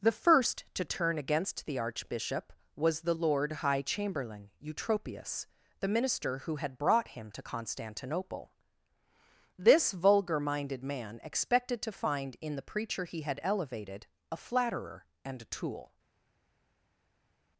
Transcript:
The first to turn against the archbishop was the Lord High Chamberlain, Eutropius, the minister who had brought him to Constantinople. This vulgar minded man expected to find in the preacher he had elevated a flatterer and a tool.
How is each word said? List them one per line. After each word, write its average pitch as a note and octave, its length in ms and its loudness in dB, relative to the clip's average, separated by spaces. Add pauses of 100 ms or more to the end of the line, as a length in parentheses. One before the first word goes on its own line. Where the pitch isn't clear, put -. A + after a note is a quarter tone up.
The A3+ 200 2
first D4 400 6 (100)
to - 100 -2
turn E3 360 0
against D3+ 480 -2
the C#3 100 -2
archbishop A#2+ 760 -4 (220)
was D#3 260 2
the E3+ 120 0
Lord D3+ 400 2
High C#3+ 300 0
Chamberlain, B2+ 680 -4 (120)
Eutropius, D3 840 -4 (360)
the G3 80 0
minister G#3+ 500 0
who D#3 160 -4
had C3+ 220 -6
brought G#3 320 2
him A2 220 -10
to B2+ 100 -12
Constantinople. A#2 1120 -6 (1040)
This B3 340 8
vulgar F3+ 480 6
minded C#3+ 460 -2
man A#2+ 400 -6
expected A#3+ 580 0
to A3 100 -4
find C#3 500 -2
in D3+ 140 -4
the C#3 140 -8
preacher G#3 360 -4
he E3 180 -6
had C#3 180 -4
elevated A#2 640 -4 (260)
a D3+ 60 -4
flatterer E3+ 680 -4 (180)
and C3 160 -8
a A2 40 -14
tool. F2+ 480 -6 (1700)